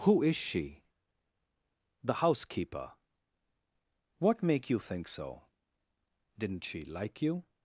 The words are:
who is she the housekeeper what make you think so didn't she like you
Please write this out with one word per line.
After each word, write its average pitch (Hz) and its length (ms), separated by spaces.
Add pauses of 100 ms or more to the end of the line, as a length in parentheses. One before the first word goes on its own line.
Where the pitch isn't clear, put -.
who 180 180
is 160 120
she - 480 (1200)
the 123 120 (100)
housekeeper 87 680 (1200)
what 220 240
make 151 280
you 113 100
think 90 320
so 65 380 (920)
didn't 98 280
she 85 160
like 82 400
you 170 240 (180)